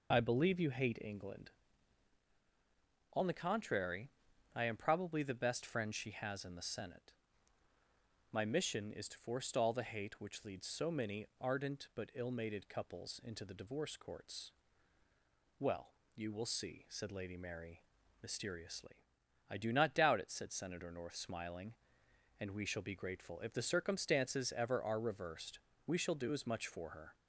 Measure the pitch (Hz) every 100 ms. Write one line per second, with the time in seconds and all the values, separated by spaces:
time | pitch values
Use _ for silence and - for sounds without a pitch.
0 | _ 123 117 120 180 180 160 120 131 110
1 | 107 104 98 104 - _ _ _ _ _
2 | _ _ _ _ _ _ _ _ _ _
3 | _ - 185 - 175 220 - 107 90 90
4 | 131 _ _ - _ 123 117 110 - 165
5 | 185 156 139 123 123 123 - 120 107 107
6 | 113 - 107 98 95 87 - - 95 82
7 | - _ _ _ _ _ _ _ _ _
8 | _ _ _ 110 107 151 - 113 104 104
9 | 104 - - 123 - 131 113 117 117 110
10 | 101 - 104 - 107 92 - - 156 160
11 | 107 104 104 _ 127 135 139 139 - -
12 | 104 - 123 123 110 104 - - - 90
13 | - - 120 107 101 98 101 139 151 -
14 | - 82 - - - _ _ _ _ _
15 | _ _ _ _ _ _ 139 87 - _
16 | _ - 107 104 117 - 92 78 - -
17 | 104 95 92 90 90 85 82 85 _ _
18 | _ _ - - 107 87 82 - - -
19 | _ _ _ _ _ 104 110 127 156 -
20 | 156 110 - - 107 - 95 87 85 85
21 | 85 - - 87 87 87 101 117 _ _
22 | _ - _ _ 104 101 101 110 98 95
23 | 92 92 - 85 113 123 - 175 - 196
24 | - 147 127 139 123 - 117 123 - 110
25 | 117 101 87 80 - - _ _ - 170
26 | - 151 120 143 120 113 - - 82 80
27 | 76 -